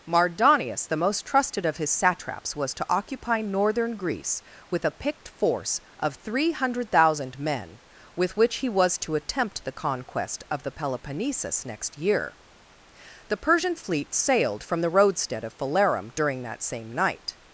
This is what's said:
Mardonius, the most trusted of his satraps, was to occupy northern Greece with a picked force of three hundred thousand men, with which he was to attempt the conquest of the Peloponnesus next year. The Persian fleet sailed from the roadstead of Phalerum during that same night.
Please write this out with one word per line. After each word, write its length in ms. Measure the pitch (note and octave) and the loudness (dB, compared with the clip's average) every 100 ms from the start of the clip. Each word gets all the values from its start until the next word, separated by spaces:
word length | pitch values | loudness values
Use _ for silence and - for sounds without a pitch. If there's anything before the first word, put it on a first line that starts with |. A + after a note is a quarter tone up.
| - | 4
Mardonius, 800 | E3+ F3 E3+ B3 D4 C3 G2 - | 4 4 4 4 6 2 -4 -2
the 100 | D#3 | 0
most 300 | F3+ G#3 - | 2 0 2
trusted 360 | C#4 C4+ - | 2 2 -2
of 140 | E3+ D3 | -2 -2
his 140 | D3+ | -2
satraps, 640 | - F#3 E3+ - G2+ - | 2 2 2 -6 -8 -8
was 180 | D3 C3+ | -4 -4
to 200 | - - | -4 0
occupy 480 | F#3 - C4 - A3+ | 0 -2 -10 -2 -2
northern 540 | G#3+ G3 G#3 G#3+ A#3 | 0 2 2 2 -2
Greece 460 | G#3+ F3+ F#2+ - - - - - | -2 -4 -4 -4 -6 -8 -20 -6
with 120 | E3+ | -2
a 80 | D#3+ | -2
picked 360 | - C#4+ - - | -2 -6 -6 -16
force 520 | - F#3+ A2 - - - - | 0 0 2 -2 -6 -8 -4
of 160 | D3 | -4
three 360 | C#3 - A#3+ D#4+ | -4 -6 0 0
hundred 400 | D4 B3 B3 A#3+ | 0 -2 -2 2
thousand 480 | E3+ D#3+ D3+ C3 C3 | 6 6 4 -6 -4
men, 440 | D3+ C3+ F2 G#2+ - - - - | -4 -4 -6 -16 -20 -20 -12 -2
with 220 | F3+ - | 0 4
which 200 | A#3+ - | 2 2
he 120 | B3+ | -2
was 280 | G3 F#3 - | 4 4 2
to 160 | - D3+ | -2 -4
attempt 500 | - - A3+ - - | -2 -2 -2 -4 -10
the 80 | |
conquest 680 | - D3+ B2+ A#2+ B2 F#2+ - - | -4 -4 -4 -4 -4 -4 -6 -6
of 140 | D3 | -4
the 80 | C#3 | -4
Peloponnesus 920 | - D3 B2+ D3+ C#3+ C4 - E2+ - C3+ | -4 -4 -4 -6 -4 -4 -4 -4 -6 -6
next 320 | G#2+ - - | -8 -10 -4
year. 420 | F3 F#3 D2 - - - - - - - - - - | 0 0 -2 -10 -20 -20 -20 -20 -20 -20 -20 -20 -8
The 100 | G#3 | -4
Persian 380 | D4 E4+ F#4 E4+ | 2 2 2 -4
fleet 380 | - D#3 C3+ | -4 -4 -2
sailed 500 | - - B3 C3 G#2 | -2 2 2 2 -2
from 160 | - E3 | -4 -2
the 80 | E3+ | 2
roadstead 540 | F3+ G3+ F3+ - A2 | 6 4 4 -4 -6
of 140 | A2+ - | -8 -6
Phalerum 540 | C#3 E3+ G3 A2+ G#2 C#3+ | -2 2 2 2 -4 -2
during 280 | D3+ C3 | -2 -2
that 180 | A#2+ A2 | -8 -6
same 300 | - A#2+ A2+ | -6 -6 -6
night. 460 | B2 F3+ G#2 - - - | -2 -2 -2 -12 -16 -20